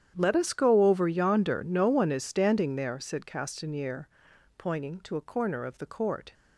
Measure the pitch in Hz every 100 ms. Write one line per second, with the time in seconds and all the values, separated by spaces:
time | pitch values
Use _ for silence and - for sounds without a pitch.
0 | _ 175 185 320 349 - 262 220 196 185
1 | 175 170 180 214 175 110 160 180 202 277
2 | 170 135 - - 196 214 156 135 131 131
3 | - 151 - 143 135 - 156 147 139 127
4 | 147 _ _ - _ - 180 160 139 185
5 | - 156 - 240 226 127 123 - 147 -
6 | 220 156 - _ _